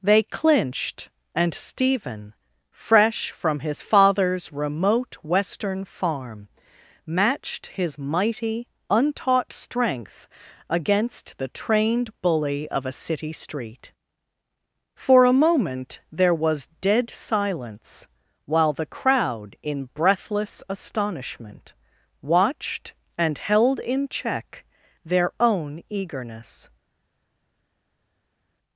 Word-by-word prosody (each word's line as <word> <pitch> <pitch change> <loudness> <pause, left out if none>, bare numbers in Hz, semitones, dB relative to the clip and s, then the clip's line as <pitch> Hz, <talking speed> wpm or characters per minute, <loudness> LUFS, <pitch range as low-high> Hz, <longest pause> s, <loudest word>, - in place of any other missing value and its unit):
They 210 +3 +6
clinched, 275 - 0 0.3
and 170 -1 +2
Stephen, 125 - -1 0.4
fresh 225 0 +4
from 155 -3 -2
his 150 +1 -4
father's 195 -3 +4
remote 160 - -1
Western 190 +3 -1
farm, 130 - -5 0.6
matched 200 - 0
his 170 -6 -4
mighty, 220 - -2 0.2
untaught 255 +1 +2
strength 175 - -3 0.4
against 205 +8 0
the 135 - -4
trained 225 - +1
bully 150 -4 0
of 135 - -3
a 130 - -3
city 155 +2 -3
street. 130 -7 -8 1.0
For 255 -2 +7
a 250 0 +6
moment 255 - +2
there 175 +1 +3
was 155 -3 -1
dead 220 +5 +3
silence 175 - -3 0.4
while 155 0 +3
the 155 +2 -5
crowd 125 - 0
in 145 -2 -4
breathless 200 +5 0
astonishment 190 - -5 0.5
watched 180 - +1 0.2
and 160 -4 +1
held 225 +6 +3
in 270 +3 -2
check - - -5 0.4
their 175 +1 +2
own 170 -10 +1
eagerness. 130 - -7
180 Hz, 95 wpm, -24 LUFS, 150-220 Hz, 1.0 s, For